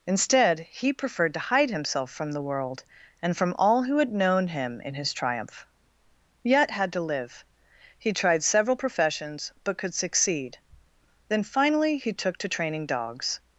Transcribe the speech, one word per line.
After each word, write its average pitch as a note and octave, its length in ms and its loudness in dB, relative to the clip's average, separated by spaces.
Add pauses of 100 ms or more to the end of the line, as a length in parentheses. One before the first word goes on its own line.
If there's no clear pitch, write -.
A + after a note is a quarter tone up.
Instead F#3+ 540 4 (100)
he C4+ 200 -2
preferred F3+ 440 -2
to E3 40 -4
hide C4+ 300 2
himself D3 400 -2
from D3+ 220 -6
the D3 100 -4
world C3+ 420 -6 (380)
and E3+ 160 0
from F3+ 220 0
all A3+ 240 4
who C#4 160 0
had C#4 120 2
known F#3 360 2
him B2+ 380 -4
in C#3 100 -8
his C#3 180 -6
triumph. A#2+ 540 -6 (720)
Yet C4+ 300 4
had G3 220 -2
to F3+ 80 -2
live. C#3 420 -4 (560)
He A3 140 -2
tried E3+ 320 2
several G#3+ 320 2
professions, D#3 760 -2 (120)
but G3 140 -2
could F3+ 160 -6
succeed, D#3+ 640 -2 (680)
then G#3+ 160 2
finally D4+ 540 2
he A3 140 -4
took F#3 260 -2
to G3 100 -6
training D#3 380 -2
dogs. B2 520 -4 (200)